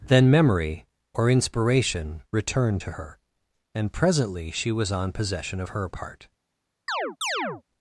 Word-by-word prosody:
Then 130 -1 +7
memory, 90 - +3 0.3
or 115 +1 +2
inspiration, 115 - +1
returned 110 -1 0
to - - -9
her, - - -13 0.6
and 105 -2 -3
presently 110 - 0
she 115 - -2
was 110 -3 -1
on 95 -1 -3
possession 95 -4 -5
of 90 0 -7
her 100 -2 -5
part. - - -13
105 Hz, 125 wpm, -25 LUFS, 90-125 Hz, 0.6 s, Then